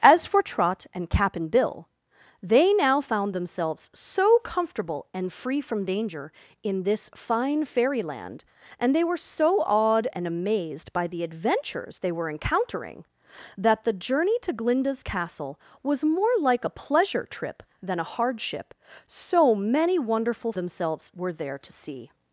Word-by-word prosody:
As 355 -7 +10
for 400 -1 +4
Trot 180 - -1
and 175 -2 -7
Cap'n 180 -5 +1
Bill, 245 +11 +1 0.5
they 255 - +6
now 280 -8 +5
found 205 -7 -1
themselves 175 -3 -5
so 420 +5 +4
comfortable 215 - -4
and 185 0 -4
free 265 +8 -3
from 225 -7 -4
danger, 185 -7 -4 0.3
in 195 -3 -2
this 210 +2 -1
fine 270 +7 -1
fairyland, 250 -2 -2 0.4
and 250 +4 +3
they 330 - +4
were 350 +1 0
so 325 +3 +2
awed 220 +2 +3
and 180 -1 -5
amazed 170 -3 -3
by 175 -1 -1
the 170 0 -6
adventures 235 - -3
they 185 - -2
were 165 -1 -4
encountering, 355 - -2 0.5
that 220 +2 +3
the 230 - +1
journey 300 - +1
to 370 - -3
Glinda's 255 +4 0
castle 165 -5 -5 0.2
was 285 +1 -1
more 360 +8 +3
like 250 -7 +2
a - - -4
pleasure 335 +7 +1
trip - - -9 0.2
than 185 -2 -3
a 165 - -5
hardship, 235 -1 -2 0.3
so 320 -9 +4
many 295 - +2
wonderful 230 -2 -1
themselves 175 -3 -5
were 180 +1 -4
there 140 -4 -7
to - - -11
see. 130 -6 -12
225 Hz, 150 wpm, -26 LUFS, 180-285 Hz, 0.5 s, As